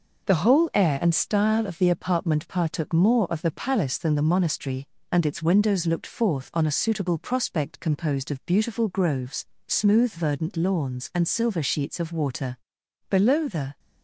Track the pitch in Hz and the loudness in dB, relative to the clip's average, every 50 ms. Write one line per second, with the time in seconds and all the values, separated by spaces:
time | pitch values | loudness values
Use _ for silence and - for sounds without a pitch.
0 | _ _ _ _ _ - 185 151 165 220 269 302 339 - - 214 185 160 139 139 | _ _ _ _ _ 0 0 2 4 4 4 4 4 2 2 2 2 2 2 2
1 | 175 175 165 - - _ 214 202 208 220 214 226 226 190 170 - 185 175 175 - | 0 0 0 0 -2 _ 0 0 2 2 2 0 -2 -4 -2 0 2 2 2 0
2 | - - 180 170 - 165 151 151 - - - 180 170 160 - - 156 - - 160 | 0 -2 -2 0 0 0 -2 -2 -2 -4 -2 -2 -2 -2 -2 -4 -4 0 2 2
3 | 180 220 247 247 196 - 165 156 - 160 - - - 254 269 220 151 131 - - | 4 4 4 2 0 -2 -4 -2 -2 -4 -4 -2 -4 0 0 0 0 -2 -4 -2
4 | - 160 151 147 147 156 175 190 180 160 - - - 139 131 131 139 _ _ - | 0 0 0 2 2 2 2 2 0 -2 -4 -4 -6 -6 -6 -6 -8 _ _ -20
5 | - _ - 175 156 151 139 - 156 165 185 208 202 214 202 180 160 170 165 - | -8 _ -2 0 0 0 -4 0 0 4 4 4 4 2 0 0 0 0 -2 -2
6 | - - - - 240 196 147 135 - - - 165 156 156 - - - 226 220 - | -4 -14 -4 -2 0 0 0 -2 -6 -4 -2 0 0 0 -2 -2 -2 -2 -2 -2
7 | 180 180 175 160 - - 254 254 - - - 165 143 - - - - 160 147 - | 0 -2 -2 -4 -2 -4 -4 -4 -4 -4 -2 -4 -4 -4 -8 -6 -2 -2 -2 0
8 | 165 156 143 135 131 - 143 131 _ - 175 208 214 240 208 - 226 196 - 202 | 0 -2 -2 -2 -2 -4 -8 -8 _ 0 0 2 2 0 -2 -2 -2 -2 0 0
9 | 185 165 143 131 127 127 - - - - - - _ - - - - 202 208 226 | 0 0 0 -2 -4 -6 -8 -12 -14 -14 -20 -20 _ -6 -4 0 2 4 4 4
10 | 247 233 - 170 170 151 143 139 160 - - 165 165 190 196 170 143 131 123 131 | 2 2 -2 -2 -2 -2 0 0 -2 -4 -2 -2 0 0 0 0 -2 -2 -4 -6
11 | - - - 175 170 - - - 226 240 196 170 143 - - 151 139 - - - | -8 -6 -2 -2 0 0 0 -2 -2 0 0 -2 -2 -2 -2 -2 -4 -4 -4 -6
12 | 170 156 165 160 151 135 - - 139 127 127 _ _ _ _ _ _ _ _ _ | -6 -4 -2 -2 -2 -2 -2 -4 -6 -6 -6 _ _ _ _ _ _ _ _ _
13 | _ _ - 185 196 233 285 330 320 254 - 156 135 135 139 _ _ _ _ _ | _ _ 2 2 4 4 2 2 0 -2 -4 -4 -4 -4 -8 _ _ _ _ _